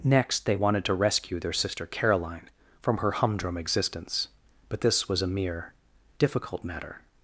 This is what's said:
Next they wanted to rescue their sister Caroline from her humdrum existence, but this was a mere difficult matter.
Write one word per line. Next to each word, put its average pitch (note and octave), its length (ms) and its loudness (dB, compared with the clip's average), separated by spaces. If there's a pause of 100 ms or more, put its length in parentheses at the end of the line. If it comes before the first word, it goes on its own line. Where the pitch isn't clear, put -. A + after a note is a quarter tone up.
Next C3 420 4
they G#2+ 100 4
wanted G2+ 320 2
to G#2 80 0
rescue F#2 460 0
their E2+ 140 -4
sister - 320 -4
Caroline F2 640 0 (320)
from A#2 160 0
her G2+ 140 0
humdrum F#2+ 460 0
existence, - 720 -4 (400)
but - 120 -4
this - 280 2
was F#2 120 0
a F#2+ 60 0
mere F2+ 460 -4 (440)
difficult - 460 0
matter. D#2 380 -10 (220)